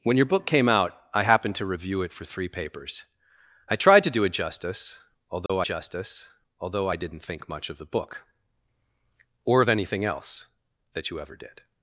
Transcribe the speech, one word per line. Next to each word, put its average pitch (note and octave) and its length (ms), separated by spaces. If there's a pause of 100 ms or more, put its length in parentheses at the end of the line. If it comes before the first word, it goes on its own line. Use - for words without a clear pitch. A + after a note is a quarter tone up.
When B2 140
your C#3 80
book F#3+ 220
came C#3 200
out G2+ 300 (160)
I G#2 100
happened A2 320
to G#2+ 100
review F#2 360
it F2+ 120
for - 120
three F#2 220
papers. D2+ 560 (680)
I A2 60
tried G3 300
to D3 60
do A2+ 120
it F#2+ 100
justice - 680 (300)
although F#2 340
justice - 640 (300)
although F#2+ 320
I F2+ 60
didn't D#2+ 280
think E2 240
much D#2 220
of D2+ 80
the D#2 80
book, - 400 (1200)
or B2 160
of A#2 80
anything G#2 340
else - 440 (460)
that E2 160
you E2 80
ever C#2+ 200
did. - 240 (220)